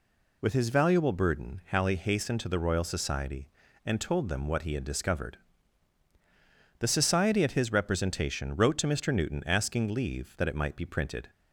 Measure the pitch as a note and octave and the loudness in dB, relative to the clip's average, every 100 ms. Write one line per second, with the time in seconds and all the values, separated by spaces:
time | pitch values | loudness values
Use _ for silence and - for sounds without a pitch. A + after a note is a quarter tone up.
0 | _ _ _ _ A2 C3 A#2 C#3 D#3+ F3+ | _ _ _ _ 0 0 2 2 4 4
1 | D3+ F2+ F#2 D2 A1+ D#2+ - F#2+ F#2+ F#2 | 2 2 2 0 -4 -12 -2 0 2 0
2 | G#2 G#2 - A#2 F2+ F2+ E2+ E2+ E2+ F2 | 0 -2 0 -4 -2 0 2 2 0 -4
3 | - C#2 C2+ C2+ C#2+ _ _ _ - A2 | -2 -4 -4 -8 -12 _ _ _ -4 -4
4 | - F3 A2+ C2+ D2 D#2+ D#2+ D2 C2+ C#2+ | 0 -2 0 -4 -2 -2 -2 -4 -4 -4
5 | - E2 A#1 - _ _ _ _ _ _ | -2 -2 -4 -12 _ _ _ _ _ _
6 | _ _ _ _ _ _ _ _ A#2 - | _ _ _ _ _ _ _ _ 0 2
7 | - E3+ G#3 G#3+ D3 C#3 A#2 G#2+ - G2 | 2 4 4 4 2 2 2 2 2 0
8 | G2 - D2 - C#2 D2 A#2 D#3 D3 D3 | 0 0 -4 -2 -6 4 4 4 0 0
9 | - A#2+ D#2 D2 - F#2+ - A#2+ A2 A2+ | 0 0 0 -2 0 0 0 -2 -2 -2
10 | G#2+ B1+ C2 - E2+ D2 D2 - E2+ - | -2 -4 -8 -2 -2 0 -2 -2 -6 -4
11 | D2+ A#1 - _ _ | -4 -6 -10 _ _